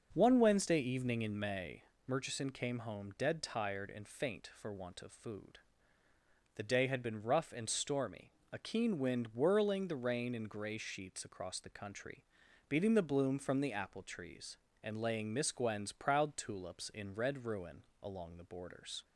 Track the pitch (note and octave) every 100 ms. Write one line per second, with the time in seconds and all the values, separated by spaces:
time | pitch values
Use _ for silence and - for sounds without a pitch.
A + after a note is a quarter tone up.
0 | _ D#3 A3+ B3+ A3+ G3+ - E3 B2 B2+
1 | B2+ A#2 A2 G#2 G#2 G2 E2+ A#1 - _
2 | - C3 - - C3+ B2+ B2 B2 A2+ G#2
3 | G2+ - C3 E3 - A#2 G#2 G2 G2 G#2+
4 | G#2 - C#3 F#2 - - A2 G2 F2+ -
5 | G2 - A#2 G2+ - - _ _ _ _
6 | _ _ _ _ _ - G#2 B2 C3 C3
7 | A#2+ G#2+ G#2+ D3+ - A#2+ A2 - - C#3+
8 | A#2 F2 - _ _ - - A3 A#3 E3+
9 | C3 B2 A#2 A2 D#3+ G#3 G#3 G3 F#3+ C#3+
10 | B2 A#2+ B2 A#2 G#2+ G#2 G#2+ G#2+ - -
11 | F#2 - - - F#2+ - - - G2+ G2+
12 | - - _ _ - - _ C#3+ G#3+ A3
13 | D#3 C#3 C3+ C3+ - C3+ C#3+ G2+ F#2+ G2
14 | F2+ - E2+ - - - _ _ A2 A2
15 | A2+ A2+ G#2+ A2 D3+ - A#2+ G#2 G#2 -
16 | - C#3+ D3+ - - G2+ F2 - - A2
17 | G2+ G2 B2+ C#3+ A#2 G#2 E2+ C#2 - _
18 | G#2 F#2+ E2+ E2+ E2+ F2+ F2 - - -
19 | -